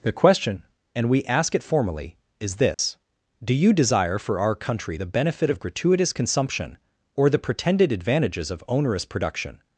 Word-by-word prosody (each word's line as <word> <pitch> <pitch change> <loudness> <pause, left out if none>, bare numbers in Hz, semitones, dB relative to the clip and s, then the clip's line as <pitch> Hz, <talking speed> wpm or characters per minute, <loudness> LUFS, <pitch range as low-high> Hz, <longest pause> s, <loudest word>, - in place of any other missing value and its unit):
The - - 0
question, 120 - +3 0.3
and 120 0 0
we 135 +1 +3
ask 150 +6 +1
it - - +1
formally, 85 - -3 0.2
is 100 -3 -5
this, - - +1 0.5
Do 125 - 0
you 180 - +5
desire 105 - +3
for 105 - -4
our 105 +2 +1
country 105 -10 -6
the 95 - -7
benefit 155 - 0
of - - -3
gratuitous 180 0 +1
consumption, 135 +2 -2 0.4
or 140 +1 +5
the 150 +1 0
pretended 185 +1 +2
advantages 95 -6 -1
of - - -9
onerous 130 -2 0
production? - - -5
130 Hz, 165 wpm, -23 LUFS, 105-155 Hz, 0.5 s, you